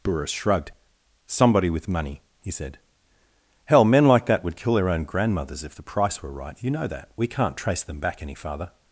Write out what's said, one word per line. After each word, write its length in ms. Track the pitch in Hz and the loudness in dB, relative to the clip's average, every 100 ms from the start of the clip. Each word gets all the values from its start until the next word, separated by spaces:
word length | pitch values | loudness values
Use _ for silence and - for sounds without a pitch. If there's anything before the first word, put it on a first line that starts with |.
Burris 280 | - 82 71 | -2 -2 -4
shrugged. 400 | - 107 92 - - _ _ _ _ _ | -4 0 0 -2 -20 _ _ _ _ _
"Somebody 420 | - 120 104 92 | 2 4 6 2
with 180 | 82 - | -2 -2
money," 360 | 87 71 71 _ _ | -4 -4 -12 _ _
he 100 | 101 | -14
said. 300 | - 69 - _ _ _ _ _ _ _ _ - | -10 -12 -14 _ _ _ _ _ _ _ _ 4
"Hell, 180 | 147 | 6
men 240 | 110 135 147 | 8 6 8
like 160 | 120 - | 6 4
that 180 | 110 | 0
would 120 | 87 82 | 0 -4
kill 180 | 117 | -2
their 140 | 113 92 | 0 2
own 160 | 82 | 0
grandmothers 580 | 78 92 110 92 69 71 | -2 -2 -2 -2 -6 -10
if 120 | 76 | -12
the 80 | - | -16
price 400 | - - 101 - | -8 -2 -2 -2
were 100 | 71 | -10
right 300 | 69 67 73 | -10 -12 -8
you 60 | 123 | -6
know 180 | 151 127 | -4 -6
that. 220 | 67 - - | -8 -14 -6
We 100 | 117 | -6
can't 300 | - 104 - | -2 -4 -2
trace 240 | - 87 | -6 -6
them 180 | - 76 | -6 -8
back 240 | 85 - | -8 -8
any 140 | 73 69 | -14 -10
farther." 340 | 78 73 82 _ _ | -10 -10 -10 _ _